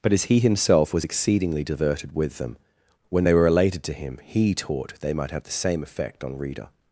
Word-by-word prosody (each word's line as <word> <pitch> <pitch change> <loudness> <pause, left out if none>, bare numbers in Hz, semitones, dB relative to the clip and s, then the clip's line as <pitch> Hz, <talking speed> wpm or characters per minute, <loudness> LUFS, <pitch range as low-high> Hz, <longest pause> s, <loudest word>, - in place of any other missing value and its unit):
But 110 - +2
as 100 0 +3
he 120 0 +5
himself 100 -10 +4
was 85 -1 0
exceedingly 90 -4 0
diverted 75 -1 -3
with 80 -2 -3
them, 65 -2 -8 0.5
when 90 -1 +1
they 85 -1 +5
were 85 0 +6
related 90 +2 +3
to - - -5
him, 65 -3 -11
he 110 -3 +1
taught 70 -6 -6
they 75 0 -4
might 75 -3 -5
have - - -7
the - - -14
same 85 -4 -1
effect 70 - -9
on 65 +1 -8
reader." 70 -1 -9
85 Hz, 215 wpm, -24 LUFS, 75-95 Hz, 0.5 s, were